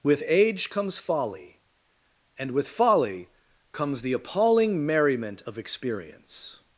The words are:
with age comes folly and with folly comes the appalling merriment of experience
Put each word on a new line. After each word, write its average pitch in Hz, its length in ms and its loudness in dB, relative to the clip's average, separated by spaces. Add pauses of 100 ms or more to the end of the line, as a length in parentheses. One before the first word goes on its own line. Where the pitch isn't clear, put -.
with 143 220 2
age 190 460 2
comes 202 260 -4
folly 107 640 -4 (800)
and 135 140 -6
with 135 180 -2
folly 131 580 2 (460)
comes 143 280 -4
the 127 120 -2
appalling 208 720 2
merriment 139 600 0
of 113 140 -10
experience - 1000 -8 (160)